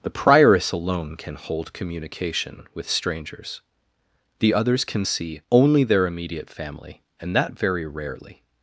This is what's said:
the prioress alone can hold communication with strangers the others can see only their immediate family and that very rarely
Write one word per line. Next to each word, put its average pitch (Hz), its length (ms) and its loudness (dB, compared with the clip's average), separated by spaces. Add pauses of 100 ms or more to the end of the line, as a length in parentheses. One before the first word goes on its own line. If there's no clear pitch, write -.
the - 60 -4
prioress 139 600 6
alone 85 440 -4
can 78 200 -12
hold 80 380 -8
communication 85 880 -8 (100)
with - 160 -10
strangers - 720 -6 (760)
the 107 140 4
others 120 300 0
can 101 220 -4
see 82 380 -6 (100)
only 139 320 6
their 98 240 4
immediate 85 420 -6
family - 520 -12 (200)
and 87 140 -6
that 143 240 -2
very 90 280 -2
rarely 73 560 -10 (200)